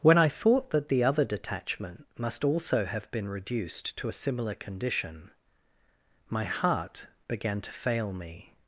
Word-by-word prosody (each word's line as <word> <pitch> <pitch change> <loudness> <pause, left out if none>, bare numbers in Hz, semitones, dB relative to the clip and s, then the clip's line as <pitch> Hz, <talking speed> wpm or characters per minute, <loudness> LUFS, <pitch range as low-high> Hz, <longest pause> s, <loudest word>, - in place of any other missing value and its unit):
When 165 +1 +10
I 165 -2 +8
thought 250 - +4
that 150 -1 +1
the 130 -2 +4
other 140 +4 +5
detachment 105 -7 -5
must 120 +2 -3
also 145 -7 +2
have 105 +3 -5
been 110 -4 -3
reduced 100 -1 -4
to - - -3
a - - -2
similar 120 -6 -1
condition, 95 -7 -4 1.0
my - - -1
heart - - 0 0.2
began 105 -2 -2
to - - -7
fail 115 -5 -1
me. 85 -2 -11
115 Hz, 150 wpm, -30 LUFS, 100-145 Hz, 1.0 s, When